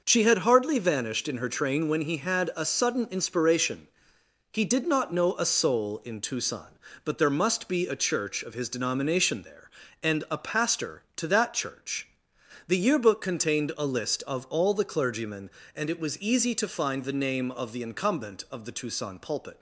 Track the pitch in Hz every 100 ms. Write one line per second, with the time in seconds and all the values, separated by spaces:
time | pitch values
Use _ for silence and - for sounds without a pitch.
0 | - 240 220 208 180 254 277 277 175 143
1 | 113 107 156 123 123 - 139 143 156 156
2 | 151 160 170 185 175 - 156 - 240 240
3 | 226 185 - 175 160 165 - 90 78 _
4 | _ _ _ _ _ - 185 254 339 269
5 | - 175 175 - 170 - 156 120 104 107
6 | 120 107 - 127 - 107 80 - - -
7 | - - 151 143 220 - - 180 175 139
8 | - 131 104 - 123 110 120 127 127 131
9 | 143 175 - 117 85 76 - - - _
10 | 160 156 - 156 - 220 233 - 101 78
11 | _ - 160 202 233 - - - - -
12 | - _ _ _ _ - - 185 214 294
13 | 226 208 190 170 156 151 147 - 147 123
14 | 107 - - 135 - 156 190 202 196 160
15 | 131 113 107 101 98 - - - 151 170
16 | 156 - 208 247 240 226 190 - 143 135
17 | 127 139 135 131 127 127 120 120 113 110
18 | 202 170 107 92 - 127 110 - 120 -
19 | 107 92 - 143 - -